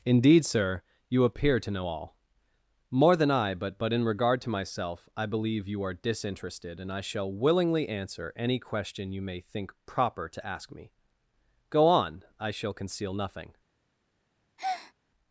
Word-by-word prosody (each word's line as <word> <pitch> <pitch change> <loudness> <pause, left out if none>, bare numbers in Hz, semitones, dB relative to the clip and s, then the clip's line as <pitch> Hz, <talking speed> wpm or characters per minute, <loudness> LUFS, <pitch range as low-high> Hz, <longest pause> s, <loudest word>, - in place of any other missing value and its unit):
"Indeed, 135 +6 +8
sir, 95 -7 +1 0.3
you 125 0 +4
appear 130 +1 +3
to 105 - -6
know 90 -3 -4
all 85 -2 -7 0.8
more 150 +8 +7
than 155 -4 +3
I 125 -8 +2
but 100 +1 -6
but 115 +1 -1
in 120 0 +2
regard 120 +3 +2
to - - -6
myself, 95 -4 -5
I 110 - -1
believe 110 -1 -2
you 100 -1 -4
are 95 -1 -3
disinterested, 95 -4 -6
and 95 0 -9
I 100 - -5
shall 95 0 -4
willingly 160 - +3
answer 100 -3 -7
any 125 +2 0
question 100 -3 -6
you 95 0 -7
may 90 -2 -7
think 95 0 -9
proper - - -1
to - - -12
ask - - -8
me. - - -18 0.8
Go 155 +1 +7
on! 100 - +4
I 110 0 -3
shall 105 -1 -5
conceal 95 0 -5
nothing." 100 -1 -7
105 Hz, 160 wpm, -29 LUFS, 95-125 Hz, 0.8 s, Indeed